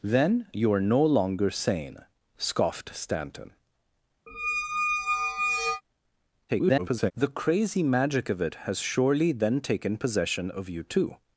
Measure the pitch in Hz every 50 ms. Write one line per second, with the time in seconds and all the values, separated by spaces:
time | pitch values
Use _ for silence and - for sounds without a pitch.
0 | - 104 113 127 143 175 226 240 226 - - 104 113 110 104 98 98 101 117 135
1 | 151 156 143 110 92 95 95 90 101 95 - - - 120 98 82 71 67 55 -
2 | - _ _ _ _ _ _ - - - - - 98 82 - - - - - -
3 | - - 95 80 76 69 - - - - - _ _ _ _ _ _ _ _ _
4 | _ _ _ _ _ 1077 1077 1077 1077 1077 1077 1077 1077 1077 1077 1077 1077 1077 1077 1077
5 | 1077 1077 1077 1077 1077 1077 1077 1077 1077 1077 1077 1077 1077 1077 1077 1077 _ _ _ _
6 | _ _ _ _ _ _ _ _ _ _ 131 - 156 185 135 139 113 - 127 110
7 | - 98 _ 120 135 139 - - - 156 165 202 226 196 - 190 165 139 127 123
8 | 135 147 143 131 - - 101 87 87 78 - - - - 98 - - - - 131
9 | 127 135 143 147 165 175 143 110 107 107 123 143 139 - 113 92 - 98 107 107
10 | - 123 104 101 85 - - - 87 95 85 98 95 92 87 82 82 _ - 190
11 | 175 - - _ _ _ _